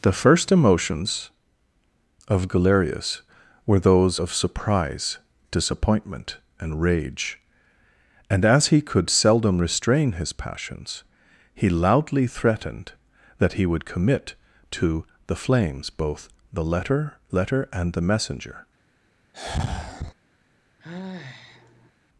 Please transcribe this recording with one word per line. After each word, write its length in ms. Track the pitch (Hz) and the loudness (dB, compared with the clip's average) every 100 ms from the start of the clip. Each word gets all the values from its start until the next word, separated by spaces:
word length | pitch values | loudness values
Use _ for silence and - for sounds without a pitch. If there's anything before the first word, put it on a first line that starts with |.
The 80 | 104 | 2
first 400 | - 127 170 - | 4 6 6 6
emotions 760 | 190 123 87 - 78 90 - - _ _ _ _ _ _ _ _ _ - | 4 6 4 2 -6 -6 -8 -10 _ _ _ _ _ _ _ _ _ -2
of 200 | 98 92 | -2 0
Galerius 720 | 92 92 98 82 - - - _ _ _ _ - | 2 4 4 2 -4 -8 -10 _ _ _ _ 2
were 140 | 98 | 4
those 400 | 95 92 92 - | 6 6 4 0
of 160 | 87 | -4
surprise, 880 | - 90 - - 98 73 - - - _ _ _ | -2 -4 -4 -2 0 -2 -6 -10 -10 _ _ _
disappointment, 840 | 87 - - - 107 - 73 - - _ _ | -4 -4 -2 0 0 -2 -14 -14 -18 _ _
and 220 | 82 78 | -8 -2
rage; 580 | 85 85 69 - - - _ _ _ _ _ _ _ _ _ | 0 0 -2 -8 -10 -12 _ _ _ _ _ _ _ _ _
and 140 | 98 | 2
as 240 | 107 135 - | 6 4 6
he 140 | 151 | 2
could 260 | - 101 82 | 4 0 2
seldom 480 | - 107 117 110 90 | 2 4 4 2 2
restrain 540 | 87 - - 139 139 | 0 -2 0 2 0
his 220 | 87 85 | -2 -8
passions, 720 | - - - - - - - _ _ _ _ _ | -8 -12 -10 -14 -14 -14 -16 _ _ _ _ _
he 160 | - 104 | -2 0
loudly 580 | 85 90 123 151 139 123 | 2 2 2 2 -2 -2
threatened, 640 | - 120 110 - 57 - - _ _ _ _ | 0 0 0 -6 -12 -16 -20 _ _ _ _
that 160 | 90 | 0
he 120 | - 92 | 2 0
would 200 | 82 - | 0 -4
commit 480 | 92 98 131 - - _ _ _ | -2 0 0 -4 -20 _ _ _
to 340 | - 87 80 - _ - | -4 -2 -2 -8 _ -8
the 80 | |
flames 580 | 95 - 127 87 67 - | -6 0 2 0 -4 -12
both 360 | - 78 73 - _ _ | -6 -6 -6 -14 _ _
the 140 | - | -6
letter 540 | 80 82 - 139 151 _ _ | -2 -4 -2 -2 -4 _ _
letter 400 | 90 - 131 - | -4 -2 -4 -4
and 220 | 92 87 | -4 -4
the 80 | 87 | -2
messenger. 640 | 87 110 - 69 - - - _ _ _ _ _ _ - - - - - - - - _ _ _ _ _ _ _ 160 180 190 180 135 127 - - _ _ _ _ _ | -2 -2 -4 -10 -12 -18 -20 _ _ _ _ _ _ -16 -8 -6 -6 -8 -10 -14 -14 _ _ _ _ _ _ _ -16 -14 -12 -14 -16 -20 -20 -20 _ _ _ _ _